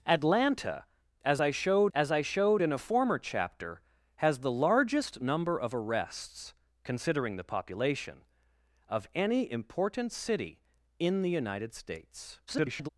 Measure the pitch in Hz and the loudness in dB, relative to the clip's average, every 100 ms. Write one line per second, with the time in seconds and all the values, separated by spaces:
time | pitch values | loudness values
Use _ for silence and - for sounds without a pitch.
0 | - 165 151 208 277 269 101 71 - _ | 4 4 6 4 4 0 -4 -6 -10 _
1 | _ _ 135 143 143 139 185 196 208 147 | _ _ 0 4 2 2 2 4 4 2
2 | 147 151 143 196 202 214 165 135 - 233 | 2 2 0 2 2 4 2 0 0 0
3 | 254 147 - 107 87 _ 85 85 _ _ | 2 0 -2 -2 -2 _ -12 -12 _ _
4 | _ - 156 135 135 123 151 233 240 294 | _ 0 0 2 -2 2 4 4 4 0
5 | - - 127 156 170 170 120 120 107 113 | -2 -4 -2 0 0 -2 -2 -4 0 0
6 | 85 - - - - _ _ _ - 123 | -2 -8 -14 -14 -18 _ _ _ -6 -2
7 | - 147 120 95 90 104 - 95 135 139 | 0 0 -2 -4 -4 -6 -6 -2 -2 -2
8 | - 67 _ _ _ _ _ _ _ 110 | -8 -14 _ _ _ _ _ _ _ -6
9 | 101 165 202 247 233 117 107 - 196 247 | -4 -2 0 0 -2 -6 -6 -4 -2 -2
10 | 240 - - 208 87 - _ _ _ _ | -6 -6 -4 -2 -4 -10 _ _ _ _
11 | 170 190 180 170 110 101 113 - - 82 | 0 2 0 0 -2 -4 -6 -10 -10 -10
12 | - - - - - 262 147 - 147 | -10 -18 -18 -18 -8 -2 -2 -4 -10